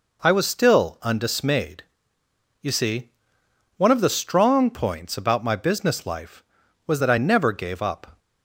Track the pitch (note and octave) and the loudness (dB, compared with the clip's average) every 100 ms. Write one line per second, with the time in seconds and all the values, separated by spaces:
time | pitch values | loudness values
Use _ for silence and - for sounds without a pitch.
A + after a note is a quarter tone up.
0 | _ _ D#3+ G3 - - B3 F#3+ F2 - | _ _ 0 2 0 2 4 4 2 -4
1 | A#2 A2+ A#2 - C3+ C#3+ F#2 - _ _ | -4 -2 -2 -2 -2 -2 -4 -14 _ _
2 | _ _ _ _ _ _ C#3+ - A2+ A2+ | _ _ _ _ _ _ -6 -4 -2 -4
3 | - _ _ _ _ _ _ _ G3 B3+ | -10 _ _ _ _ _ _ _ 2 4
4 | F3+ - - F3 A3+ C4+ B3+ A#3 A2 D#2+ | 0 -2 -2 2 4 4 0 0 -4 -4
5 | F2 - G2+ A2+ A2+ G#2+ D#3+ G#3 F3+ - | -8 -4 -2 0 0 -2 -2 -2 -2 -4
6 | G2 E2 E2 - _ _ _ _ - D3 | -8 -10 -10 -20 _ _ _ _ -6 -2
7 | B2+ A#2 C#3+ A#3 A#2 G2+ F2+ F#2 G#2 E2 | 2 2 2 2 0 -2 -8 -6 -6 -6
8 | - - _ _ | -14 -20 _ _